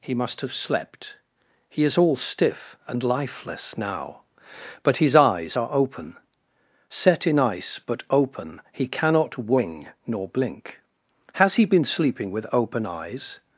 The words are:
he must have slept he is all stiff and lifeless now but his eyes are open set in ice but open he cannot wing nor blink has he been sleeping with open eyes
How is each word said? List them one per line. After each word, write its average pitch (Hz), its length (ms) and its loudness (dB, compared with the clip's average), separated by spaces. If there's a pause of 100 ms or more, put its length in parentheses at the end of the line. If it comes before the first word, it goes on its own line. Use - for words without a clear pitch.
he 131 120 -6
must 123 280 -2
have 127 120 -6
slept - 600 -4 (540)
he - 140 0
is 147 140 4
all 170 200 6
stiff - 580 -2 (120)
and 123 160 -4
lifeless 123 760 -4
now 95 460 -6 (600)
but 135 140 2
his 143 180 2
eyes 98 420 4
are 120 160 -2
open 135 460 -2 (720)
set - 380 2
in 151 100 4
ice 110 480 0
but 117 240 -6
open 127 520 0 (100)
he 127 160 -4
cannot 156 500 0
wing 110 520 0 (180)
nor 101 200 -4
blink 113 520 -6 (600)
has 196 160 4
he 233 80 6
been 190 220 6
sleeping 117 460 -2
with 110 200 -4
open 117 340 0
eyes 87 540 -10 (180)